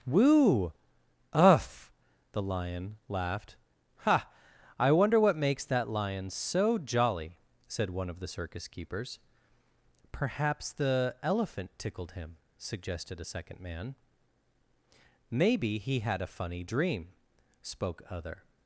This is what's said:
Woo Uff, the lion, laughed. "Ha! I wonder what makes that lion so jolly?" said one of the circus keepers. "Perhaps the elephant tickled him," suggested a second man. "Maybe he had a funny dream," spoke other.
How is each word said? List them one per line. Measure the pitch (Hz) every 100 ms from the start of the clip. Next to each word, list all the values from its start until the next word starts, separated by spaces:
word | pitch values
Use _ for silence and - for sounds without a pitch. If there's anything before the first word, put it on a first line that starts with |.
Woo | - 147 269 302 262 117 87 - _ _ _ _ _
Uff, | 151 185 151 - - - _ _ _ _
the | 110
lion, | 98 92 87 87 95 107 -
laughed. | 98 90 98 - - _ _ _ _
"Ha! | - 165 - _ - - - -
I | 131
wonder | 156 208 226
what | 214
makes | 156 143 139
that | - 127 113
lion | 107 101 98 95
so | - - 180 214 233
jolly?" | 127 117 120 90 78 - _ _ _
said | - 98
one | 90 90
of | 87
the | 92
circus | - 82 85 -
keepers. | - 82 92 127 - _ _ _ _ _ _ _ _ _
"Perhaps | - 131 - 147 147 -
the | - 139 131 127 -
elephant | 147 214 214 - 90 -
tickled | 104 - 87
him," | - 80 82 _ _
suggested | - 98 92 87 - 85
a |
second | 82 90 - -
man. | 92 82 113 135 _ _ _ _ _ _ _ _ _ _ _ _ _
"Maybe | 117 190 240 117 107
he | 131 131
had | 110 92
a | 90
funny | - 87 87
dream," | 90 117 175 107 85 _ _ _ _ _
spoke | - - 95 82 -
other. | 90 82 82 _ _